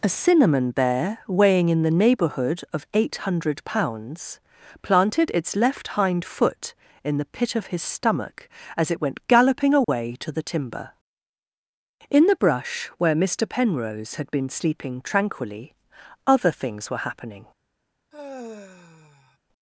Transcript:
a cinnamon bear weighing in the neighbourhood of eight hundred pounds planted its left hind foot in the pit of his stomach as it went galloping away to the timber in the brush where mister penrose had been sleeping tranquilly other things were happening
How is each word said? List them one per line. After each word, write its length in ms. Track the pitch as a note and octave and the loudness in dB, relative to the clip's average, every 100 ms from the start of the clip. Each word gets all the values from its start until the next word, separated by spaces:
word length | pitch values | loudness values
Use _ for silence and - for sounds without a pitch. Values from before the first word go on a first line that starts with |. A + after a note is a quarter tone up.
a 60 | G3+ | -2
cinnamon 600 | - - E4+ G#3 C#3 B2+ | 0 4 6 6 4 2
bear 480 | C3 B2+ B2 E3+ A3+ - | 0 0 0 -2 -6 -4
weighing 420 | F#3 G3+ F#3 E3+ | 4 4 6 4
in 140 | E3 | 2
the 100 | D#3+ | 2
neighbourhood 680 | E3 A3 B3+ E3 - B2+ E3+ - | 4 4 4 0 0 -2 -4 -6
of 140 | D#3 - | -8 -2
eight 220 | G#3+ A3 - | -2 -2 -4
hundred 460 | G3+ F3 D#3 D3 | -4 -2 -2 -4
pounds 720 | - A3+ D3+ A2+ A2 D3+ - - _ _ - - | -6 -4 -2 -4 -10 -12 -14 -18 _ _ -20 -20
planted 480 | - F#3 G3+ - E4 | 2 4 4 2 0
its 240 | E3+ - | 0 -2
left 340 | G3+ B3 - - | 0 0 0 -6
hind 360 | - F#3+ F3+ | -2 0 0
foot 480 | - - G#3+ - - - _ _ | -4 0 0 0 -16 -16 _ _
in 140 | D3+ D3 | -4 -4
the 100 | C#3+ | -4
pit 280 | - A#3+ | -4 -4
of 120 | A3+ - | -4 -4
his 160 | F3 | -8
stomach 680 | - - A#3+ D#3+ G#2 - - - - | -6 -2 -2 0 -4 -12 -20 -20 -10
as 140 | - D#3+ | -2 -2
it 100 | F3 | 0
went 200 | C#3+ - - | -2 -4 2
galloping 480 | A#3+ B3+ C4 C#4+ | 4 4 2 2
away 400 | C#4+ A#3 B2 A#2+ B2 | 2 2 0 -4 -6
to 100 | - | -6
the 100 | C#3+ | -6
timber 520 | - D#3+ B2+ G#2+ G#2 _ _ _ _ _ _ _ _ _ _ _ - | -4 -4 -4 -8 -12 _ _ _ _ _ _ _ _ _ _ _ 2
in 160 | C#4+ | 6
the 160 | F4 G4 | 6 6
brush 480 | F#3 B2 - - - - | 2 2 -4 -10 -10 -2
where 160 | E3+ | 0
mister 320 | D#3 F#3 - | 2 0 -2
penrose 720 | A3+ - B3 D3 A2 G#2+ A2 | -4 0 0 0 -4 -6 -10
had 160 | - C#3+ | -10 -4
been 180 | C#3+ C3 | -4 -4
sleeping 520 | - E3+ D3+ C3 B2+ | -4 -4 -4 -8 -10
tranquilly 760 | - G3+ G3+ - A2 G#2 D3 _ _ - - - | -2 -2 -2 -6 -8 -10 -16 _ _ -20 -20 -6
other 260 | - C4+ E3+ | 2 4 2
things 380 | - B2 G#2 - | 0 -8 -8 -8
were 160 | A#2+ | -6
happening 400 | B2 - A#2 G2+ - _ _ _ _ _ _ D4 C#4+ C4 A#3 G#3+ F#3+ F3+ E3+ D#3+ D3+ C#3+ C3+ C3 _ _ | -6 -8 -14 -14 -20 _ _ _ _ _ _ -18 -14 -14 -14 -16 -18 -20 -20 -20 -20 _ _ _ _ _